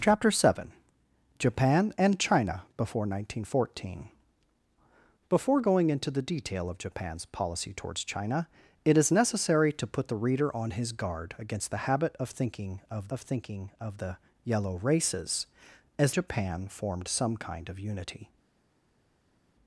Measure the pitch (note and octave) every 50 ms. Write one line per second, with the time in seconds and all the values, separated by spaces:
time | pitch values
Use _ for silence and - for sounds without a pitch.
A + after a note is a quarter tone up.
0 | - G#3 G#3+ G#3 - A3 G3 - - B2+ - - E2+ - - - _ _ _ _
1 | _ _ _ _ _ _ _ _ - B2+ - - C3+ C3 C#3+ E3+ G3+ G#3+ - -
2 | F#3 G3+ G3 F#3 - - G#3+ D3+ A2+ F#2 F2 F#2 - _ _ - A2+ - - A#2
3 | G#2 G2+ F#2+ G2 G#2 - - A#2 G#2 - - C3+ A2+ - _ - - F#2+ F2+ E2+
4 | - - _ _ _ _ _ _ _ _ _ _ _ _ _ _ _ _ _ _
5 | _ _ _ _ _ _ F#3 E3+ - - C#4 C#4+ A#3 G3+ F#3+ F#3 E3+ D#3 D3 C3+
6 | - D#3 C3+ C#3 C3 - F3+ C#3+ - - F#2+ F#2 F2 F2 E2 - - F#2+ _ -
7 | G2 E2 D#2+ E2 - _ - - G2 E2+ E2+ - - F2 F#2 - - - F2+ -
8 | - - - G2 G2+ G#2+ B2+ E3 E3 _ _ - - _ _ _ _ D#3 D3+ D#3
9 | D3 - E3 G3+ A#3+ - - G3+ - - E3 D#3 D#3 D3+ D3 - B2 G#2 - -
10 | B2+ - A#2+ G2+ A2 B2 C3 C3+ D3 C#3+ - A#2 A2+ G#2+ F2+ G#2+ A#2+ A2+ A2+ -
11 | A2 F#2 E2 D#2+ E2 F2 - - A2+ A2 A2+ G#2 - - - G2 - - C3 C#3+
12 | D#3+ D#3 - - D#3+ - - - - A#2 - - G#2 F#2+ F#2 F#2+ - _ A2+ G#2+
13 | G2 G2+ C3 B2 - - C#3 A#2+ - - G#2+ G2 F#2+ G2 _ _ A2+ A2 G2+ G#2
14 | G2+ F#2 F#2+ - _ _ _ _ _ A#2+ A2+ G#2+ G2+ F#2+ F#2 F2+ G2+ C3+ D#3 E3
15 | D#3+ - - F2+ E2 - - - - _ _ _ - - - - _ _ _ -
16 | C#3+ C3+ - F#3 F3 _ - A#2 G2+ F#2 E2+ F2 F#2+ G2+ - - - G2+ F2+ F2+
17 | F2+ - - - C3 A2+ A2+ G#2 - - E2+ E2 D#2+ - F#2 G2 G2 G#2 G#2+ G#2+
18 | G#2 - - - G#2+ _ _ _ _ _ _ _ _ _ _ _ _ _ _ _
19 | _ _ _ _ _ _ _ _ _ _ _ _ _